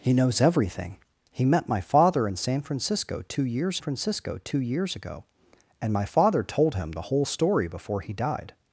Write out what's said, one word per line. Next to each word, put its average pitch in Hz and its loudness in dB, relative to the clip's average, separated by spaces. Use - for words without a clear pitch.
"He 127 2
knows 127 4
everything. 104 2
He 131 0
met 139 2
my 107 0
father 147 4
in 95 -4
San 131 -2
Francisco 139 -6
two - -2
years 139 -4
Francisco - -4
two 139 -2
years 139 -4
ago, 78 -12
and 110 0
my 101 2
father 165 4
told 151 2
him 80 -2
the 82 -8
whole 139 2
story 160 0
before 101 -4
he - -10
died." 117 -4